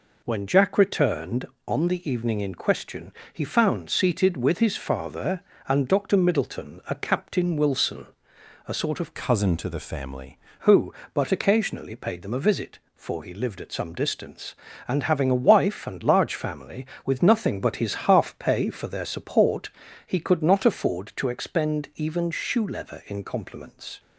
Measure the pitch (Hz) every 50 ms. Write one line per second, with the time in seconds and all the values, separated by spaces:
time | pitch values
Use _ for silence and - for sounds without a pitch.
0 | _ _ _ _ _ - 113 101 101 98 - 185 202 190 - - 196 - - -
1 | 151 113 87 76 80 87 110 127 135 - _ _ _ - 104 131 165 175 185 175
2 | - 156 127 117 110 117 110 104 101 98 92 - - - 190 - - - - -
3 | 85 92 _ - - - _ - 147 - - 233 226 196 120 95 82 - - -
4 | - 180 165 - 185 190 175 143 120 139 175 - 233 214 - - - - - 95
5 | 82 80 76 82 92 147 190 175 _ _ - - - - 135 143 135 127 185 208
6 | - - 208 190 180 175 160 147 120 - - - 76 73 78 - _ - 147 -
7 | - - 202 180 _ _ - 185 175 175 165 147 151 147 131 - - - - 65
8 | 60 - _ _ _ _ _ - - - - - _ - - - - 156 151 -
9 | 165 - _ - - - 120 101 101 95 85 80 - 87 78 80 - - - 71
10 | 67 67 65 65 65 67 - _ _ - - _ - 208 208 151 95 90 - -
11 | - - _ 147 139 - 95 - - 98 101 226 196 - - 82 73 80 113 -
12 | - 104 90 87 92 98 113 135 147 208 185 120 85 - - - _ _ _ _
13 | - - 85 82 76 - 90 98 120 120 98 - 82 - - - 98 80 85 -
14 | 143 151 - - 82 - - - - - - - - - - - - - 127 143
15 | 127 - 156 131 135 131 127 127 127 165 220 185 139 202 - - - 113 95 85
16 | 110 127 170 196 160 - - - - 104 82 71 67 65 80 117 131 - - -
17 | _ - 135 127 - 185 226 220 - 147 104 98 101 117 - - 117 104 - -
18 | - - 190 170 - - - _ - 143 120 110 - 110 - - - 95 95 95
19 | 90 - - - - - - 233 196 110 92 - - - _ - - - - -
20 | _ _ - 170 - - 180 156 151 160 190 196 - - - - - 117 92 90
21 | 104 - _ - - 123 123 - - - _ 165 156 151 151 151 143 - _ -
22 | 151 156 156 175 175 170 165 - - - - 240 220 180 113 82 - - - -
23 | - - 101 101 98 - - 117 95 - - 78 - - _ _ - - - -
24 | _ _ _